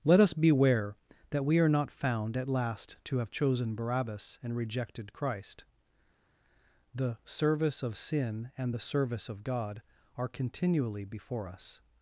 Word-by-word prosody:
Let 170 +5 +9
us 205 -6 +9
beware 135 -10 +5 0.3
that 145 -2 -1
we 160 +3 +5
are 165 -2 +7
not 145 -1 +3
found 115 -4 -2
at 130 +1 -2
last 120 -4 -2
to 135 - -2
have 120 -4 -2
chosen 125 -5 +1
Barabbas 115 -2 -3
and 120 -1 -5
rejected 115 -2 -5
Christ. 120 -9 -5 1.3
The 125 -2 -2
service 155 -2 +1
of 115 -5 -3
sin 120 -5 -1
and 125 -2 -2
the 120 - -3
service 120 -2 -1
of 105 -2 -9
God 115 -4 -4 0.3
are 125 +1 -2
continually 125 - -1
before 105 +1 -7
us. 95 +1 -13
125 Hz, 150 wpm, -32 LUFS, 110-140 Hz, 1.3 s, Let